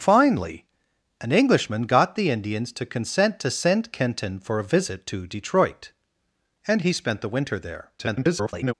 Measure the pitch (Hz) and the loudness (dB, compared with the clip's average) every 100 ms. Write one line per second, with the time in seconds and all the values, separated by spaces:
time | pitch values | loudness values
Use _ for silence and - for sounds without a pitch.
0 | - 220 285 139 85 80 _ _ _ _ | 6 6 6 2 -4 -10 _ _ _ _
1 | _ _ 117 175 277 180 - 110 117 127 | _ _ 0 2 6 4 2 -4 4 4
2 | 185 - 185 113 104 107 117 - 120 123 | 4 0 0 0 -2 -4 -4 -6 -6 -4
3 | 110 - 214 214 131 - 170 208 220 - | -2 2 0 0 -4 0 0 0 -2 -2
4 | 123 117 104 95 - 107 98 170 180 95 | -2 -2 -6 -8 -4 -4 2 0 0 -10
5 | - 98 90 107 - 190 123 - - _ | -8 -8 -6 -10 0 2 2 -2 -20 _
6 | _ _ _ _ _ _ - 214 175 170 | _ _ _ _ _ _ -2 0 0 0
7 | - 104 107 123 143 101 87 78 - _ | -2 -4 -4 -4 -2 -4 -6 -12 -14 _
8 | 117 110 127 170 104 90 131 | -4 0 0 0 -4 -2 -4